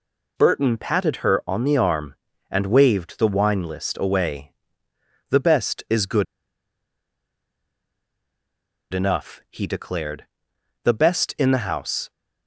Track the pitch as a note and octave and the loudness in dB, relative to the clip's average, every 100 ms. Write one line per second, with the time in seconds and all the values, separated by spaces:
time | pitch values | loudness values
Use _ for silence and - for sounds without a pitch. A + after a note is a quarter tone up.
0 | _ _ _ _ D3+ E3 C#3 A2+ - E3 | _ _ _ _ 2 4 0 -2 -2 -2
1 | F3+ C3 A2 G2 - G2 C3+ C#3+ F#2+ D#2 | -2 -2 0 0 0 -4 0 2 2 0
2 | D2+ - _ _ _ G2 G2 A#2+ C#3 G2 | -4 -16 _ _ _ -4 2 4 6 4
3 | E2+ - A2 F#2+ G#2 G#2 E2+ D2+ - - | -4 -2 0 2 2 0 -4 -8 -10 -4
4 | G2 F#2+ E2+ C#2+ C#2+ _ _ _ _ _ | -2 0 -2 -4 -12 _ _ _ _ _
5 | _ _ _ C3+ E3+ D3 - - - A2+ | _ _ _ 0 4 2 0 -10 -2 -2
6 | G2 A2 F#2+ _ _ _ _ _ _ _ | 0 -2 -2 _ _ _ _ _ _ _
7 | _ _ _ _ _ _ _ _ _ _ | _ _ _ _ _ _ _ _ _ _
8 | _ _ _ _ _ _ _ _ _ F#2 | _ _ _ _ _ _ _ _ _ -2
9 | F#2+ E2 - - _ - G2 F#2+ - F2+ | 0 -2 -4 -20 _ -8 -6 -6 -6 -6
10 | D2+ D2 - _ _ _ _ _ A#2+ A2 | -6 -10 -14 _ _ _ _ _ -2 2
11 | D#3+ F3 - - C3 C3 G2 D#2 - - | 2 2 -6 -2 0 0 -2 -6 -6 -10
12 | - _ _ _ | -12 _ _ _